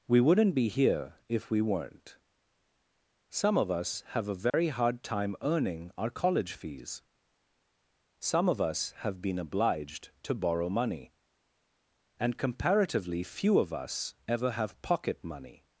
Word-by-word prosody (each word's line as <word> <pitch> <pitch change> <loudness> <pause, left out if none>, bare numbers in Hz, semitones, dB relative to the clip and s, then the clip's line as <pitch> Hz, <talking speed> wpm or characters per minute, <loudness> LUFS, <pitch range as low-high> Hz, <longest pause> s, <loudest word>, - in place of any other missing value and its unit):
We 120 0 +7
wouldn't 180 - +6
be 125 -4 +3
here 135 +5 +2 0.2
if 115 -1 -2
we 110 -1 +3
weren't. 100 -6 -3 1.1
Some - - +2
of - - +2
us - - -2
have 110 -3 -2
a 100 - -2
very 120 - +2
hard 120 -4 0
time 100 -2 -2
earning 90 - -1
our 110 +3 -1
college 150 - 0
fees. 70 -6 -9 1.2
Some - - +2
of - - +1
us - - 0
have 95 -3 -4
been 95 -2 -2
obliged 75 -2 -1
to - - -2
borrow 85 -1 0
money, 115 +5 -2 1.1
and 120 +1 0
comparatively 130 - +1
few 200 - +2
of 85 - +2
us - - -4
ever 120 +2 +1
have 110 -2 -4
pocket - - -1
money. 70 -6 -11
110 Hz, 140 wpm, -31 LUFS, 90-125 Hz, 1.2 s, We